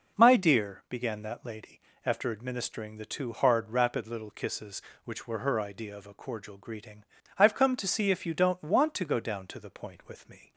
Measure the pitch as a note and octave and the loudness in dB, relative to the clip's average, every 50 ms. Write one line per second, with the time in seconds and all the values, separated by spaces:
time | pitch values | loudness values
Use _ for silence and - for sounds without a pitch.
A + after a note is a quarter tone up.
0 | _ _ _ - A3+ B3 C4 G#3+ F3 E3 C#3+ A2+ G#2 G2+ G2 - _ _ - A#2+ | _ _ _ 8 8 8 8 8 6 6 4 4 2 -2 -10 -16 _ _ -6 -4
1 | A#2+ A#2 G#2+ G#2+ G#2+ G#2+ A2 - - B2 A2 A2 - - - _ _ _ _ _ | -2 -2 -4 -4 -6 -8 -8 -8 -8 -10 -10 -10 -12 -16 -20 _ _ _ _ _
2 | _ C3 A#2 - - B2 A2 G#2 A#2 B2+ B2 B2+ A#2 - - - A2 G#2+ A2 G#2+ | _ -2 -2 0 -2 -4 -4 -4 -6 -6 -6 -6 -6 -6 -8 -8 -10 -10 -10 -12
3 | G#2+ _ - - C3+ A#2 A2 - - C3 A#2+ A#2 G#2+ G#2 A2+ B2+ B2 A#2+ - C3 | -10 _ -8 -6 -6 -6 -2 4 4 4 4 4 0 0 2 2 2 2 2 -4
4 | G2+ A2 A#2 A2+ A2 G#2 _ - - A2 - - A2 G#2 G2 - - - - _ | -4 -4 -8 -8 -8 -10 _ -6 -6 -6 -6 -8 -10 -12 -12 -12 -14 -14 -20 _
5 | _ A#2 A2+ - - - A2+ G#2 A#2 C#3 B2+ A2 G#2 G2+ G2 G2 A2+ G2+ G2+ G#2 | _ -10 -10 -8 -6 -6 -6 -2 0 0 0 0 -2 -4 -6 -10 -10 -10 -10 -12
6 | F#2+ G2+ G#2 - - - A#2+ G#2+ G2+ - G2 G2 - - A2+ G#2+ - A2 G#2 G#2+ | -14 -16 -18 -12 -8 -8 -8 -8 -8 -12 -16 -14 -10 -10 -10 -10 -10 -14 -20 -20
7 | - _ _ _ _ _ - - G3 A3 - - C4 C4 B3+ - - F#3 - - | -20 _ _ _ _ _ 4 6 6 6 6 2 2 2 2 -2 -2 -4 -2 0
8 | G#3 G3 F#3 - - E3+ D#3 - F3+ F3+ F3+ - - D3+ F#3 B3 D4 D#4 _ - | 2 2 0 0 -2 -6 0 2 2 2 2 -2 -2 2 2 2 2 2 _ -6
9 | D#3 C#3 C#3 A#2 - A#2 G#2 G2 F#2+ - - B2 G#2 G2 _ - - G2+ F#2 F2+ | -2 0 -2 -2 0 -2 -6 -6 -8 -12 -14 -14 -14 -14 _ -12 -12 -12 -12 -16
10 | - - - - - - G#2+ - - _ _ | -16 -16 -16 -16 -16 -20 -20 -20 -20 _ _